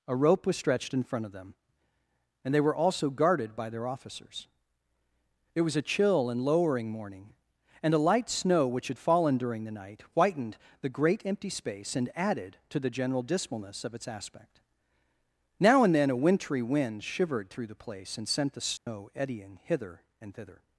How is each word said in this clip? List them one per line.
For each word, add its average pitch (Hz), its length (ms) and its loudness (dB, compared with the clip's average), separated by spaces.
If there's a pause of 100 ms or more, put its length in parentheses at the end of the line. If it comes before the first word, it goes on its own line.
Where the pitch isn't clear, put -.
A 131 80 -2
rope 156 320 4
was 185 100 0
stretched - 360 0
in 131 100 0
front 113 220 -4
of 104 60 -12
them, 95 220 -14 (880)
and 135 100 0
they 147 80 6
were 147 140 2
also 160 340 0
guarded 135 460 2
by 113 140 -6
their 113 180 -6
officers. - 600 -12 (1040)
It 165 80 0
was 160 140 0
a 151 60 2
chill 175 480 2
and 120 120 -2
lowering 139 480 2
morning, 104 440 -10 (500)
and 160 100 4
a 151 120 4
light 220 240 2
snow 170 380 2
which 123 200 -4
had 123 100 -4
fallen 165 400 4
during 120 260 -4
the 110 80 -8
night 104 300 -12 (120)
whitened 156 440 0 (240)
the 139 80 -4
great 156 360 2
empty 196 240 -4
space 101 460 -8
and 123 200 0
added 151 420 -4 (120)
to 151 100 -2
the 131 100 -2
general 127 340 -2
dismalness 120 600 -6
of 113 100 -8
its 117 140 -12
aspect. - 540 -14 (1000)
Now 247 240 8
and 180 100 6
then 143 160 4
a 127 60 2
wintry 151 460 2
wind 113 420 -2
shivered 135 460 -4
through 117 180 -8
the 104 80 -16
place 95 420 -12
and 110 100 -8
sent 139 260 -2
the 117 80 -12
snow 107 520 -8
eddying 107 480 -8
hither 107 400 -6 (200)
and 101 120 -14
thither. 92 280 -16 (180)